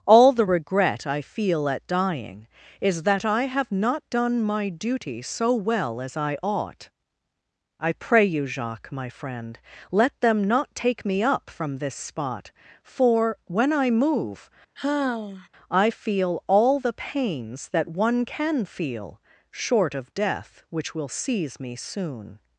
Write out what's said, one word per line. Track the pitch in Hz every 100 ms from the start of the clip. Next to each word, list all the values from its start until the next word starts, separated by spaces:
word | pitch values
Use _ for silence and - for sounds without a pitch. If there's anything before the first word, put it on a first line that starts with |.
| -
All | 226 254
the | 240
regret | 196 175 151 190 175 107
I | 147 147
feel | - - 202 160 143
at | 135 -
dying | 180 190 151 98 98 110 - - -
is | 202 170
that | 170 196
I | 220 220
have | 262 269 262
not | 190 220 302 _
done | 240 240 240
my | 214 214 202
duty | 165 220 254 - 113
so | 123 - 233
well | 247 190 226 135 117
as | 131
I | 156 147 147
ought. | 202 202 95 - - _ _ _ _ _ _ _ _ _
I | 165
pray | 165 - 233
you, | 202 156
Jacques, | 139 131 117 113 -
my | 135 123
friend, | - 135 123 113 113 - - -
let | 190 254 _
them | 233 214
not | 196 247 311
take | - 240 240
me | 208 190
up | 233 277 -
from | - 156 135
this | 143
spot, | - - - 139 110 - _ - -
for, | _ - 247 226 226 220
when | - 180 269
I | 302 262
move, | 226 294 277 113 98 - _ _ - 277 294 269 233 208 190 185 - _
I | 185 220
feel | - - 196 180 170 -
all | 196 240 277
the | 247
pains | - - 285 247 147 110 123 -
that | 165 156
one | 165 226 240
can | 240 - 302 294
feel, | 196 - 151 113 95 - _ _ _
short | - - 233 160
of | 139 131
death | - 202 95 - - _
which | 165 -
will | 160 139
seize | - - 226 151 -
me | 131
soon." | 120 - 202 175 120 98 104 _